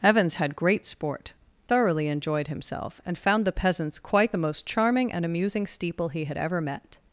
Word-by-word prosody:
Evans 205 -5 +6
had 150 -4 -1
great 180 +6 +2
sport, - - -4 0.3
thoroughly 185 -12 +3
enjoyed 150 0 -2
himself, 150 - -7
and 175 -1 -4
found 205 +4 +3
the 185 - +3
peasants 165 -5 -1
quite 210 +2 +3
the 200 - -2
most 155 -3 0
charming 240 +2 +2
and 175 -1 -2
amusing 195 +5 -1
steeple 170 -2 -2
he 155 0 -5
had 145 -1 -6
ever 170 +2 -1
met. 140 -3 -7
175 Hz, 185 wpm, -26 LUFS, 155-205 Hz, 0.3 s, Evans